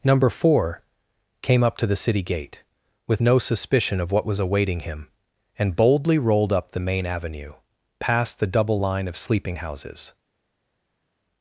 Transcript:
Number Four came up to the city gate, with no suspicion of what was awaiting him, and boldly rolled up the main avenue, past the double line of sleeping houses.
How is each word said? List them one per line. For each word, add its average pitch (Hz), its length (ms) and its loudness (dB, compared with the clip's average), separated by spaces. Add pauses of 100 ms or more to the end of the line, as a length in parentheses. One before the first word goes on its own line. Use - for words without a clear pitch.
Number 131 280 4
Four 113 500 2 (600)
came 123 200 4
up 120 140 0
to 117 100 0
the 101 80 2
city 101 280 0
gate, 82 400 -8 (440)
with 113 140 0
no 120 200 4
suspicion 117 600 0
of 90 140 -2
what 101 140 0
was 101 120 -2
awaiting 92 420 0
him, 76 280 -10 (500)
and 98 160 -2
boldly 143 440 4
rolled 107 340 2
up 92 180 -2
the 92 100 -6
main 92 240 -2
avenue, 80 500 -8 (440)
past 120 400 -2
the 104 80 0
double 104 340 0
line 95 300 -2
of 85 80 -6
sleeping 95 400 -2
houses. 73 560 -10 (1300)